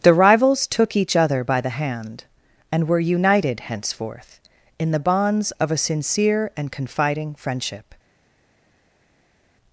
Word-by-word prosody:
The 175 -1 +8
rivals 230 +9 +6
took 225 -2 0
each 195 -3 +1
other 150 -6 +2
by 130 +1 0
the 130 -1 -6
hand, 120 -7 -7 0.5
and 160 0 -1
were 170 0 +3
united 175 - +1
henceforth 110 0 -7 0.4
in 160 0 -1
the 155 -1 0
bonds 205 +6 0
of 160 0 -1
a 160 - 0
sincere 210 +9 +1
and 145 -2 -6
confiding 150 +3 -3
friendship. 130 -7 -7
160 Hz, 130 wpm, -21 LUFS, 135-195 Hz, 0.5 s, The